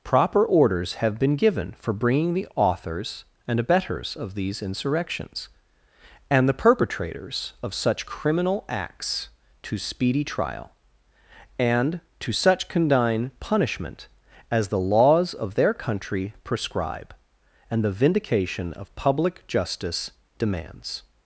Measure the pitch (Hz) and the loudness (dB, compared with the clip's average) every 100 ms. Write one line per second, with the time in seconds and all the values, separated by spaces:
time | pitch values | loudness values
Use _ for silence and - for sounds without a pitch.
0 | - 131 170 202 214 170 123 90 87 - | 4 2 4 2 4 6 6 2 -4 -2
1 | 113 110 135 147 220 151 90 - - 104 | -2 0 0 4 2 2 -6 -6 -4 0
2 | 120 135 170 175 - - 98 87 82 82 | 2 2 2 -2 -4 2 2 2 -6 -6
3 | - - - _ - 117 113 180 - 71 | -8 -12 -18 _ -2 -2 2 0 0 -6
4 | - - 107 98 95 98 98 95 139 156 | -6 -8 -8 -4 -4 -4 -6 -6 -4 -4
5 | 175 - - - - _ _ _ _ _ | -4 -8 -10 -12 -16 _ _ _ _ _
6 | - - _ 135 131 131 226 254 - - | -20 -20 _ 2 2 4 4 4 0 -2
7 | 85 - 92 - - - 110 - 123 104 | -6 -8 -10 -10 -10 -10 -8 -2 -2 -2
8 | - - 147 160 180 196 - 113 71 - | -6 -4 -2 0 0 -2 -4 -6 -6 -10
9 | - - - _ _ _ - 107 - - | -8 -8 -8 _ _ _ -8 -6 -6 -2
10 | 127 135 143 - 73 53 - _ _ _ | 0 0 -2 -4 -4 -6 -14 _ _ _
11 | _ _ _ - - - 123 120 131 170 | _ _ _ -20 -14 0 2 4 2 -2
12 | _ _ - 110 190 180 - 175 160 135 | _ _ -6 2 2 2 0 0 4 4
13 | 117 110 127 _ - 208 139 - 80 - | 4 2 -2 _ -2 0 0 -2 -8 -10
14 | - _ _ - - 117 101 101 92 104 | -20 _ _ -20 -2 0 2 0 4 6
15 | 131 160 180 - 107 107 165 226 - 104 | 8 6 2 -4 -4 2 2 0 -4 -4
16 | - 98 95 - - 120 - 98 80 64 | -4 -4 -4 -8 -6 -4 -4 -4 -4 -6
17 | - - _ _ _ _ _ 113 107 98 | -12 -20 _ _ _ _ _ 0 0 2
18 | 139 196 - 110 92 - 87 - - - | 2 2 0 0 0 -4 -6 -8 -14 -2
19 | 139 139 175 - - 117 90 - 90 - | 0 0 -2 -4 -2 -2 -2 -6 -6 -6
20 | - _ _ _ 107 90 - - - - | -10 _ _ _ -2 -2 -6 -14 -14 -14
21 | _ _ | _ _